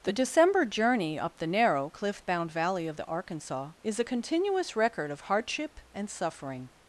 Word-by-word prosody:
The 185 Hz, -, 0 dB
December 330 Hz, -, +5 dB
journey 215 Hz, -, +2 dB
up 170 Hz, +2 st, -5 dB
the 165 Hz, -, -4 dB
narrow, 165 Hz, -6 st, +3 dB
cliff 205 Hz, +4 st, -5 dB
bound 170 Hz, -3 st, -1 dB
valley 170 Hz, +1 st, 0 dB
of 155 Hz, -1 st, -8 dB
the -, -, -7 dB
Arkansas 155 Hz, -5 st, -6 dB
is 220 Hz, 0 st, -3 dB
a 235 Hz, -, +2 dB
continuous 330 Hz, +10 st, 0 dB
record 220 Hz, -9 st, +1 dB
of 145 Hz, +5 st, -9 dB
hardship 265 Hz, +9 st, -1 dB
and 200 Hz, +1 st, -7 dB
suffering. 140 Hz, -9 st, -6 dB
190 Hz, 175 wpm, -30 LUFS, 160-235 Hz, -, December